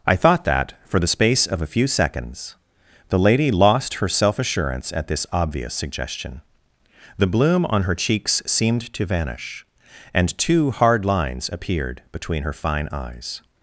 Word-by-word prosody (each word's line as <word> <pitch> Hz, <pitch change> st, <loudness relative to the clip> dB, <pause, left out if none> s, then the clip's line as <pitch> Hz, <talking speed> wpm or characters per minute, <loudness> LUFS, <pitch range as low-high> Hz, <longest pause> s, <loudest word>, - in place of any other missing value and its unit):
I -, -, +5 dB
thought -, -, +4 dB
that, -, -, 0 dB
for -, -, +1 dB
the 85 Hz, -, -1 dB
space 115 Hz, +8 st, +4 dB
of 95 Hz, -3 st, -4 dB
a 80 Hz, -, -3 dB
few 115 Hz, +11 st, 0 dB
seconds, 65 Hz, -, -2 dB, 0.5 s
the 95 Hz, -, +2 dB
lady 120 Hz, +9 st, +4 dB
lost 105 Hz, +7 st, +4 dB
her 100 Hz, -, -2 dB
self 100 Hz, +6 st, +2 dB
assurance 70 Hz, -, -3 dB
at -, -, -5 dB
this -, -, -2 dB
obvious 75 Hz, -8 st, -3 dB
suggestion, -, -, -7 dB, 0.8 s
the 100 Hz, -, +3 dB
bloom 155 Hz, -, +3 dB
on 105 Hz, -3 st, 0 dB
her 90 Hz, -2 st, -1 dB
cheeks 105 Hz, +3 st, +1 dB
seemed 115 Hz, +1 st, +1 dB
to 105 Hz, -, -3 dB
vanish, 80 Hz, -9 st, -6 dB, 0.5 s
and 90 Hz, -1 st, +1 dB
two 165 Hz, -4 st, +2 dB
hard 115 Hz, -2 st, +3 dB
lines 80 Hz, -11 st, -2 dB
appeared 85 Hz, -9 st, -5 dB
between 80 Hz, -4 st, -5 dB
her -, -, -5 dB
fine 75 Hz, -1 st, -4 dB
eyes. -, -, -9 dB
95 Hz, 165 wpm, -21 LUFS, 75-115 Hz, 0.8 s, I